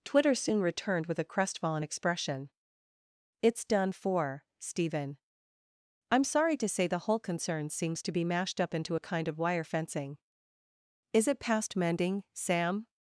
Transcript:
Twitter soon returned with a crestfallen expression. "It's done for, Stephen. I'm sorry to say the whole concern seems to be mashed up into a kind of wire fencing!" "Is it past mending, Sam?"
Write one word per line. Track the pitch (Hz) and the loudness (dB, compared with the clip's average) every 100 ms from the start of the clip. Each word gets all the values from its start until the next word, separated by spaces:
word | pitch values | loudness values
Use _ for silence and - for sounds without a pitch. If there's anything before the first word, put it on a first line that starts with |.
Twitter | - 277 294 | 4 4 4
soon | 247 - 214 | 2 2 2
returned | 175 - - 180 | 2 0 -2 -2
with | 160 165 | 0 -4
a | |
crestfallen | 156 - - - 165 156 | -2 -2 -2 -2 -2 -2
expression. | 151 - 175 170 - 135 143 _ _ _ _ _ _ _ _ _ | -4 -2 -2 -2 -4 -6 -8 _ _ _ _ _ _ _ _ _
"It's | 226 - | 2 2
done | - 208 190 | 0 2 2
for, | - 196 180 143 139 _ _ | -2 0 0 0 -4 _ _
Stephen. | - - 165 151 139 143 _ _ _ _ _ _ _ _ _ | -8 -2 0 0 -4 -8 _ _ _ _ _ _ _ _ _
I'm | 254 | 2
sorry | 269 294 330 311 | 4 2 2 2
to | 208 | 0
say | - 175 | 0 0
the | 175 - | 0 0
whole | 226 | -2
concern | - 170 - 160 151 | 0 -4 -2 -4 -4
seems | - 165 165 | -4 -4 -2
to | - | -2
be | 175 | -2
mashed | 170 175 185 - | 0 0 -2 -2
up | 175 | -2
into | 165 160 | -2 -2
a | 165 | -4
kind | - 165 160 | -2 -2 -2
of | 156 | -2
wire | 170 175 | 0 0
fencing!" | 156 160 160 156 139 147 _ _ _ _ _ _ _ _ _ | -2 -4 -2 -6 -6 -12 _ _ _ _ _ _ _ _ _
"Is | 220 220 | 2 4
it | 285 | 0
past | - 220 - 190 | 0 0 0 0
mending, | 170 170 180 202 - | 2 2 0 0 -6
Sam?" | - - 175 170 202 226 _ | -8 0 2 2 -2 -6 _